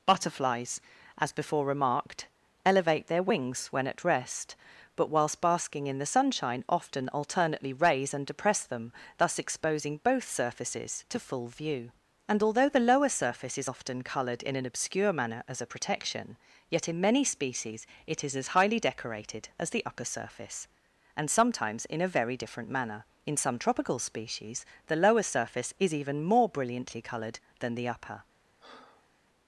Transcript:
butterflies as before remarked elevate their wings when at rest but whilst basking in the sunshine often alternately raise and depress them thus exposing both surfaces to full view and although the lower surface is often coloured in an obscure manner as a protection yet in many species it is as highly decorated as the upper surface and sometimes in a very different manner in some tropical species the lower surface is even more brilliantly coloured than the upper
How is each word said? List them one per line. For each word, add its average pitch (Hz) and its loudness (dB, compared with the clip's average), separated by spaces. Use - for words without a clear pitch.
butterflies 131 2
as 151 0
before 147 -2
remarked 139 0
elevate 175 4
their 170 2
wings 135 0
when 135 -2
at - -6
rest - 0
but - 2
whilst 151 2
basking 170 0
in 135 -4
the 143 -2
sunshine 151 2
often 147 -2
alternately 147 0
raise 139 4
and 143 -4
depress 196 0
them 117 -8
thus 170 2
exposing 151 -2
both 254 2
surfaces - -4
to 247 -4
full 123 -6
view 127 -6
and 208 4
although 220 6
the 285 4
lower 254 6
surface 127 -2
is 135 -4
often 127 -6
coloured 123 -2
in 135 -2
an 131 -2
obscure 190 0
manner 120 -2
as 131 -8
a 120 -6
protection - -6
yet 165 0
in 170 -2
many 240 4
species 120 -4
it - -4
is 135 -4
as - -4
highly 208 6
decorated 113 -4
as - -4
the - -4
upper - -8
surface - -10
and 151 -2
sometimes 120 2
in 156 -4
a 180 0
very 127 2
different 117 -8
manner 113 -4
in 151 -2
some 123 0
tropical 226 0
species 110 -10
the 160 0
lower 202 6
surface 123 -2
is 180 2
even 143 -2
more 220 4
brilliantly 123 -6
coloured 113 -8
than 120 -4
the 120 -2
upper 110 -8